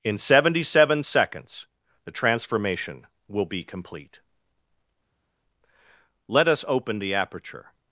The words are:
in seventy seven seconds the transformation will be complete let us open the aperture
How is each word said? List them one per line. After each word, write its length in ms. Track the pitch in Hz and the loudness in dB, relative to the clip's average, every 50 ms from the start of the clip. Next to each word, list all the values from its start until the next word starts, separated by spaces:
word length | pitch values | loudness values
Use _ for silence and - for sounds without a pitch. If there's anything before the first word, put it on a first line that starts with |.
| _ | _
in 140 | 110 104 | -4 -4
seventy 460 | 101 - - 139 139 147 170 165 170 156 | -4 2 6 6 6 6 4 0 0 -4
seven 400 | - - 160 151 143 151 151 | 2 4 4 6 6 4 -2
seconds 640 | 143 - - 139 104 - - 76 65 - - - - _ _ _ _ _ _ _ _ | -2 0 0 0 0 0 -4 -16 -16 -16 -20 -20 -20 _ _ _ _ _ _ _ _
the 60 | - | -14
transformation 920 | - - - 117 113 113 - - 117 107 104 98 90 85 - - 71 62 - _ _ _ _ - | -8 -2 0 0 0 0 -2 -4 -4 -2 -2 -2 -4 -4 -8 -12 -12 -16 -20 _ _ _ _ -8
will 160 | 101 104 98 | -4 -4 -4
be 200 | 80 101 90 90 | -4 -6 -10 -10
complete 560 | - - 92 87 - 90 87 90 _ _ - _ _ _ _ _ _ _ _ _ _ _ _ _ _ _ _ _ _ _ _ _ _ _ _ _ _ _ _ _ _ _ _ _ _ _ _ _ _ _ _ _ | -10 -12 -14 -12 -12 -16 -18 -18 _ _ -20 _ _ _ _ _ _ _ _ _ _ _ _ _ _ _ _ _ _ _ _ _ _ _ _ _ _ _ _ _ _ _ _ _ _ _ _ _ _ _ _ _
let 220 | - 110 139 165 170 | 0 2 2 4 4
us 160 | 156 - - | 2 0 0
open 320 | - 139 131 - 120 107 107 | -2 -2 -2 -2 -4 -6 -6
the 160 | 98 98 98 | -4 -2 -2
aperture 580 | 98 92 - - 92 _ - - 60 - - _ _ _ _ | -2 -2 -4 -6 -16 _ -14 -18 -18 -20 -20 _ _ _ _